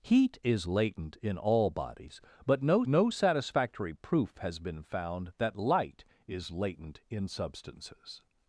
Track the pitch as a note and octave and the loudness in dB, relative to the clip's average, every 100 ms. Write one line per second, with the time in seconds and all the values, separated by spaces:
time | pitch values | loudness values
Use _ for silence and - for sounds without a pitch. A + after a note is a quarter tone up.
0 | - B3 C4 - B2 A2 F2 F#2+ A2 - | 6 6 6 2 0 0 2 0 0 -2
1 | D#2 - A2 F#2 G#2+ A2+ G2+ D#2+ A#1+ - | -10 -6 -4 -2 2 4 4 0 -6 -10
2 | - - - - - C3+ C#3 G3+ A#3+ D3 | -18 -18 -20 -8 0 2 4 4 4 4
3 | A#3 - F#3+ D3+ - D3 B2 - F2+ D#2+ | 2 2 2 2 0 -2 -2 -4 -8 -8
4 | - E3 G#2 - F2+ E2 F2 D#2+ - F#2+ | 0 0 0 -4 -8 -6 -8 -8 -8 -6
5 | E2+ F2 F2+ - A2+ G2+ A2 F3+ F#3 - | -4 -6 -8 -4 -4 -2 0 0 0 -10
6 | - _ - F2+ E2+ E2 G2+ D#2 D#2+ D2 | -20 _ -10 -8 -6 -4 -4 -4 -14 -14
7 | _ G#2+ G2 - E2 - - - - - | _ -6 -6 -6 -8 -8 -16 -16 -18 -18
8 | - - _ _ | -20 -20 _ _